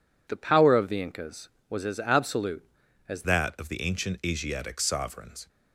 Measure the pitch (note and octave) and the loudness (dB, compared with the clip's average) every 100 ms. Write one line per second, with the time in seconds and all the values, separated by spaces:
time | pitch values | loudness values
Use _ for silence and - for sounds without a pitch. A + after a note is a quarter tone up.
0 | _ _ _ - - D#3 D#3 A#2+ G2 G2+ | _ _ _ -10 2 6 8 6 4 -4
1 | F2+ - D#2+ - - _ _ G#2 G2+ G2+ | -6 -8 -12 -12 -20 _ _ -6 -4 -4
2 | A2 C3+ C3+ A#2+ G2+ E2 _ _ _ _ | 2 2 2 -2 -2 -4 _ _ _ _
3 | - F#2+ - F2+ D2 - D#2+ - E2+ F#2 | -10 -6 2 2 2 -4 -8 -4 -2 -2
4 | G2 F2+ F2 D#2 D2+ C#2 B1 - - D2 | -4 -4 -2 -2 -4 -6 -8 -4 -2 -2
5 | C2+ - G#1 - - _ _ | -4 -10 -16 -18 -20 _ _